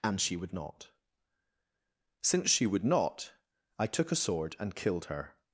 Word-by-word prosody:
And 105 -3 0
she 95 - +2
would 90 0 -8
not. - - -10 1.3
Since 180 0 +4
she 125 - +7
would 100 -2 0
not, - - +1 0.4
I 110 - 0
took 165 +5 -1
a - - +2
sword 80 - 0
and 100 -3 -6
killed 85 -2 -2
her. 75 0 -8
100 Hz, 165 wpm, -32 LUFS, 85-120 Hz, 1.3 s, she